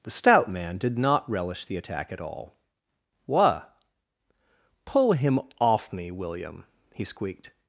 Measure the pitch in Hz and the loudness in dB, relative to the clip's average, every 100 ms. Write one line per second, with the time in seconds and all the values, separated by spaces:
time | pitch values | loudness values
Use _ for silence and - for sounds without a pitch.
0 | - - 247 214 - 92 85 92 123 120 | -6 2 6 6 4 -4 -6 -2 -2 0
1 | 135 143 - 101 90 92 - 92 - 78 | 2 0 0 -4 -4 -8 -8 -8 -6 -8
2 | 73 90 78 - - _ _ _ _ _ | -8 -10 -10 -10 -14 _ _ _ _ _
3 | _ _ - 151 185 78 - _ _ _ | _ _ -2 2 2 2 -10 _ _ _
4 | _ _ _ _ _ _ _ _ - 277 | _ _ _ _ _ _ _ _ 0 2
5 | 254 156 139 131 - _ 117 110 - 92 | 4 4 4 2 -2 _ 2 2 -2 -10
6 | 87 90 87 85 80 82 - _ _ - | -8 -8 -8 -8 -10 -14 -20 _ _ -10
7 | 101 - 95 - - _ | -10 -6 -8 -8 -20 _